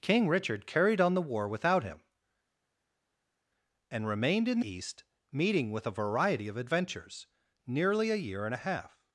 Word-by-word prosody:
King 215 +3 +4
Richard 120 - 0
carried 195 +6 +3
on 180 0 +5
the 185 - +2
war 115 -10 -3
without 170 - +2
him; - - -11 1.9
and 110 -1 -4
remained 150 - +2
in 240 -1 +2
East, 90 0 -9 0.3
meeting 155 - +1
with 110 +2 -6
a - - -1
variety 105 - 0
of 105 +2 -8
adventures, 165 +9 -3 0.4
nearly 195 - +2
a - - +2
year 105 - -5
and 110 - -3
a - - -5
half. - - -6
155 Hz, 155 wpm, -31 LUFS, -, 1.9 s, on